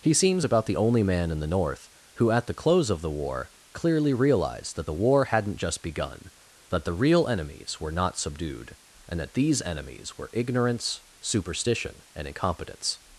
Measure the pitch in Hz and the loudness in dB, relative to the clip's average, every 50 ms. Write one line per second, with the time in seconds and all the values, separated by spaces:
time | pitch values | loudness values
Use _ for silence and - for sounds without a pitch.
0 | - 156 151 - 190 190 185 185 156 127 117 113 110 - 92 76 107 113 123 117 | 4 4 4 6 4 4 4 2 2 2 2 2 2 2 0 2 4 4 4 4
1 | 104 95 90 87 87 82 80 78 76 76 87 95 87 73 67 - - - - - | 4 4 4 2 2 0 0 -2 -2 0 0 0 0 0 -2 -6 -12 -20 -20 -20
2 | - - - - 120 113 113 120 - - - - - 156 175 185 156 107 98 78 | -20 -20 -2 2 2 4 4 2 0 -2 -8 -2 2 2 4 4 4 2 -2 -2
3 | 82 80 76 76 71 69 65 64 67 - - - - - - - - 170 160 156 | -2 -4 -4 -4 -4 -4 -4 -6 -8 -10 -14 -20 -20 -18 -12 -4 0 0 2 2
4 | 151 147 135 113 131 143 131 98 78 64 60 57 - - - - 78 - 76 82 | 2 2 4 4 4 4 4 4 2 0 -4 -8 -12 -10 -8 -6 -6 -4 -2 0
5 | 104 127 139 139 131 - 113 113 101 104 90 - - 85 - - - 87 76 - | 2 4 4 4 4 2 2 0 0 0 -4 -4 -4 -4 -4 -4 -6 -8 -4 -4
6 | 71 67 - - - - - - - - - - - - 92 87 - - 85 87 | -6 -6 -8 -16 -18 -20 -20 -20 -20 -20 -20 -20 -8 -4 -4 -2 -2 -2 -2 2
7 | 127 151 170 175 151 - 120 92 78 71 - 50 - - - - 78 78 80 85 | 2 4 4 4 4 2 0 -2 -4 -6 -10 -12 -12 -12 -10 -8 -6 -4 0 0
8 | 92 90 - - - - 73 73 85 78 65 57 57 - - - - - - - | 0 0 -2 -4 -6 -6 -6 -6 -6 -6 -6 -8 -12 -16 -18 -20 -20 -20 -20 -20
9 | - - 87 82 73 69 - 123 139 156 147 110 - 87 85 76 69 67 58 - | -12 -8 -6 -6 -6 -4 0 0 2 2 2 0 0 -4 -6 -6 -8 -12 -14 -14
10 | - - - - 78 - - 113 120 123 123 123 120 120 120 117 - - - - | -14 -14 -12 -12 -12 -6 -4 -2 -2 0 2 2 2 2 2 0 -2 -6 -6 -8
11 | - - - - - - - 110 87 92 82 - - 120 117 - - - - - | -12 -20 -20 -10 -6 -2 -2 0 0 -2 -6 -2 0 0 0 0 -2 -10 -12 -14
12 | - - - - - 69 - - - 92 87 - 78 - - - - - - - | -20 -18 -12 -12 -10 -10 -6 -2 -2 -2 -2 -4 -8 -12 -12 -6 -6 -6 -6 -6
13 | - - - | -14 -20 -20